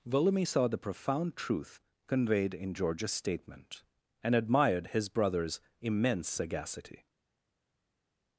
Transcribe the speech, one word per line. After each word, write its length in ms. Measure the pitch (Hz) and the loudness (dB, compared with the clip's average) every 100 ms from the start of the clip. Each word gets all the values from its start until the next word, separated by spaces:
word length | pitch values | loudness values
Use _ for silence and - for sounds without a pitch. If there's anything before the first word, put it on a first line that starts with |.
| 123 | 2
Volumi 400 | 135 175 196 | 4 4 2
saw 240 | 180 143 123 | 2 2 2
the 80 | 113 | 0
profound 580 | 104 92 - 139 170 | -4 -4 -2 -2 -2
truth 460 | - - 90 71 - _ _ - | -6 -2 -2 -2 -16 _ _ -2
conveyed 480 | 131 113 104 98 | 0 2 2 2
in 180 | 92 95 | -2 -8
George's 380 | 90 90 82 107 | -2 -2 -2 -4
statement, 720 | - - 85 - 69 - - _ _ _ _ | -4 -4 -4 -6 -20 -18 -20 _ _ _ _
and 100 | 117 | 0
admired 560 | 120 110 135 135 90 87 | 0 4 4 4 2 0
his 200 | 113 104 | -4 0
brother's 500 | - 101 90 82 - _ _ | 0 2 2 -2 -6 _ _
immense 480 | 117 104 123 98 85 | -4 0 2 0 -4
sagacity. 760 | - 85 82 73 - - - _ _ _ _ _ _ _ _ _ _ _ _ _ | -6 -4 -4 -6 -12 -14 -20 _ _ _ _ _ _ _ _ _ _ _ _ _